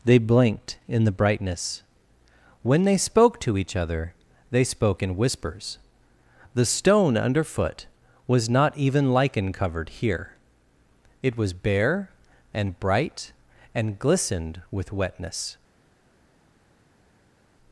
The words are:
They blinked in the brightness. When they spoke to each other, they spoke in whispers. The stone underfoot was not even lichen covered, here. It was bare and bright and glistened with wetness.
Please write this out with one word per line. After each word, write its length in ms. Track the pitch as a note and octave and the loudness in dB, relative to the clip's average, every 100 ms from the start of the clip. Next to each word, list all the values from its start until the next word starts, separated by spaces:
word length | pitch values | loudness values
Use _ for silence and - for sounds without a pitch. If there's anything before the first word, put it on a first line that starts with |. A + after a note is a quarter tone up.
They 140 | A#2 B2 | 6 4
blinked 600 | A2 A#2+ B2 F#2+ - - - | 6 4 4 0 -12 -18 -4
in 180 | A#2 | 2
the 60 | G#2+ | 2
brightness. 720 | F#2+ G#2 G#2+ F#2+ F2 - - _ _ _ _ _ _ _ _ | 2 0 2 -4 -6 -8 -10 _ _ _ _ _ _ _ _
When 220 | A#2 D3+ | 0 2
they 120 | G3 G3 | 4 0
spoke 420 | - A3 A#3 - | 2 4 4 4
to 160 | - G2 | -2 -2
each 180 | F#2 | -2
other, 380 | F#2+ E2 D#2+ E2 - _ _ _ | -4 -2 -4 -6 -12 _ _ _
they 140 | B2 | 0
spoke 400 | B2+ - G#2+ F#2 | 0 0 0 0
in 160 | F#2+ F2+ | -4 -2
whispers. 600 | B2 - E2 G2+ - - _ _ _ _ _ _ - | -2 -2 -10 -10 -16 -18 _ _ _ _ _ _ -6
The 120 | A#2+ A#2+ | -2 0
stone 520 | - F#3 G#3+ F3 A2 | 2 4 4 4 2
underfoot 680 | A2+ C3+ - - F2+ - - _ _ _ - | 2 0 -2 -2 -4 -4 -20 _ _ _ -2
was 220 | B2 A2+ | 0 2
not 240 | B2 D3 D3 | 2 2 0
even 360 | C3+ C#3 C3+ | 0 2 2
lichen 400 | B2+ C3+ - G2 | 2 0 -2 -4
covered, 380 | - F#2+ E2 D#2+ | -2 -4 -4 -10
here. 400 | - A#2+ E2 - - _ _ _ _ _ _ _ _ | -4 -2 -2 -8 -20 _ _ _ _ _ _ _ _
It 140 | C3+ A#2 | -6 -2
was 160 | G#2 | -4
bare 580 | F2+ A2 G2+ A#2 F#3+ F#3+ _ _ _ _ | -2 -2 0 0 -2 -6 _ _ _ _
and 260 | - G2+ F2+ | -4 -4 -4
bright 520 | G2 G2+ D#3+ - - _ _ _ - | 0 0 -2 -8 -18 _ _ _ -10
and 240 | A#2+ A2 G2 | -4 -4 -2
glistened 600 | C3+ F3+ - F#2 D#2+ E2+ - | 0 0 0 -4 -6 -12 -10
with 200 | G2 F2 | -8 -6
wetness. 680 | G2 F#2 - E2+ - - - _ _ _ _ _ _ _ _ _ _ _ _ _ _ _ _ _ _ _ _ _ | -4 -6 -6 -12 -10 -12 -14 _ _ _ _ _ _ _ _ _ _ _ _ _ _ _ _ _ _ _ _ _